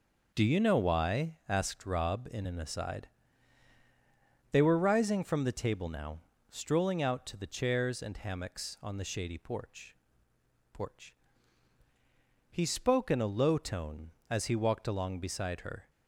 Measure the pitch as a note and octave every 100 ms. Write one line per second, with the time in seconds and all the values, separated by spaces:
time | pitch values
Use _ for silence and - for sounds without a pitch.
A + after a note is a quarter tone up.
0 | _ _ _ - G#2+ E3+ A3+ E3 F2+ E2
1 | E2 A2+ D#3+ D#3+ - G2 F#2 - F#2+ F2
2 | E2 G#2 B2+ A2+ F#2 E2+ D#2+ F2 F2 F#2+
3 | - _ _ _ _ _ - - _ _
4 | _ _ _ _ _ C#3+ D3+ E3 F#3+ G#3+
5 | G#3+ G3+ F3 D3+ B2+ - A#2+ G2 F2 D2+
6 | D2+ D#2 _ _ _ - - D#3 F#3 F3+
7 | C3+ B2 - G2 G2 - B2+ B2 B2+ B2
8 | A#2 F#2+ G#2+ F#2 F#2 - - - G#2 G2+
9 | F#2 - F2 E2 - A#2+ - - - _
10 | _ _ _ _ _ _ _ - G2+ _
11 | - _ _ _ _ _ _ _ _ _
12 | _ _ _ _ _ - E3+ - - C4
13 | - C#3 G#2+ G2+ C#3+ D#3 - F#2 D#2 D#2
14 | D#2+ _ _ A2+ - A2+ A2+ A2 - G2
15 | F#2 F#2 F#2 - F#2 F2 - - - _